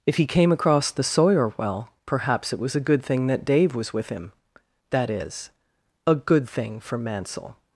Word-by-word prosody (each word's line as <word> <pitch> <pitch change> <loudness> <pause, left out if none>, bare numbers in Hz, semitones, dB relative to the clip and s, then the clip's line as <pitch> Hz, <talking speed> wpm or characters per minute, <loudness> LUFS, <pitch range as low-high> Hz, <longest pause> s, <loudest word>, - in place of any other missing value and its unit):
If 145 - +2
he 165 - +4
came 175 +5 +4
across 150 -4 +3
the 135 - -3
sawyer 160 - +3
well, 105 +1 -5 0.2
perhaps - - -1
it - - -5
was 130 +5 -4
a 145 -2 -2
good 145 -4 +3
thing 130 -1 -1
that 130 -1 -1
Dave 145 +2 +3
was 115 -2 -5
with 110 0 -4
him 85 +1 -10 0.6
that 125 -3 0
is, 105 -3 -7 0.5
a 165 -1 +5
good 145 -3 +2
thing 110 -2 -7
for 120 - -6
Mansell. 110 -5 -8
130 Hz, 195 wpm, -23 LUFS, 115-150 Hz, 0.6 s, a